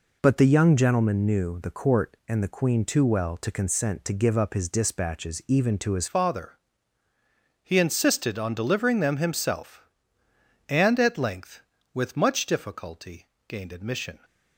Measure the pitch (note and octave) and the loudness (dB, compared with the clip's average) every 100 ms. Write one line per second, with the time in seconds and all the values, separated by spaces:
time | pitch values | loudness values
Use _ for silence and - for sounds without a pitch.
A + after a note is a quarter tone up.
0 | _ _ C3+ - C3+ D3+ E3+ C#3 B2+ A#2+ | _ _ 2 6 6 6 6 6 4 4
1 | A2 G2+ G#2 G#2 F2 F2 E2+ - C#3 A#2+ | 2 2 2 0 -2 -6 -10 -4 2 2
2 | - _ - A2+ G2 - C3 A#2 G#2 D3+ | 0 _ -4 -2 -2 -2 0 0 0 0
3 | C3 G#2 E2+ E2+ - - F#2+ - A2+ F2+ | 2 2 -2 -4 -6 -4 -4 -2 -4 -4
4 | - G2+ A#2 A2 G#2 G#2 F2 A2+ G#2+ - | -6 0 2 2 0 -2 -2 -2 -2 -2
5 | E2+ D#2+ E2+ D#2+ - C3+ A#2+ G2+ G#2+ F#2+ | -6 -6 -10 -10 0 0 2 -2 -2 -4
6 | - F#3 F3+ F#2+ D#2+ _ _ _ _ _ | -2 -2 -2 -4 -14 _ _ _ _ _
7 | _ _ _ _ _ _ _ F#3 E3+ - | _ _ _ _ _ _ _ 2 2 2
8 | D4+ - A#2+ G#2 A2+ A2+ A#2 G#3 B3 A#3 | 0 0 -4 -4 -4 -4 0 0 2 0
9 | C#3+ C#3+ E3+ - - G2 - - _ _ | 0 0 -2 -2 -4 -4 -10 -20 _ _
10 | _ _ _ _ _ _ - D3 G3+ B3 | _ _ _ _ _ _ -4 2 2 4
11 | A#3+ A#3 A#2 F#2 - - _ _ _ B2+ | 0 0 -4 -4 -14 -20 _ _ _ -6
12 | B2 C#3+ A3 C4 - D#3+ G#2 - F2 E2 | -4 0 0 0 -4 -4 -6 -12 -14 -14
13 | - E2+ _ _ _ G#2+ F#2 F2 G#2+ B2+ | -16 -18 _ _ _ -12 -12 -10 -8 -6
14 | - - _ _ _ | -8 -14 _ _ _